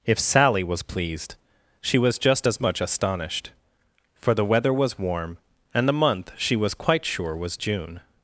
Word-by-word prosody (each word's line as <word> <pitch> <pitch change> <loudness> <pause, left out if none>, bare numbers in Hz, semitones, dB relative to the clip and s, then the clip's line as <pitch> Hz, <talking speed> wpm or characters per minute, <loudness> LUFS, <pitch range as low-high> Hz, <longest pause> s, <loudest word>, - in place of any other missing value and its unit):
If 115 -1 +2
Sally 135 -9 +5
was 90 -1 -4
pleased, 85 -3 -6 0.4
she 135 - +1
was 125 -1 +3
just 135 -2 +3
as 115 -4 +1
much - - -1
astonished, 95 -5 -3 0.7
for 120 - +3
the 105 -2 0
weather 115 +5 +3
was 135 -4 0
warm 85 -3 -5 0.4
and 120 +3 +2
the 140 - +4
month 145 -12 +1
she 120 - +1
was 105 -2 0
quite 165 -1 +1
sure 80 -3 -3
was 85 +1 -6
June. 90 -5 -5
105 Hz, 175 wpm, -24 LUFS, 90-130 Hz, 0.7 s, Sally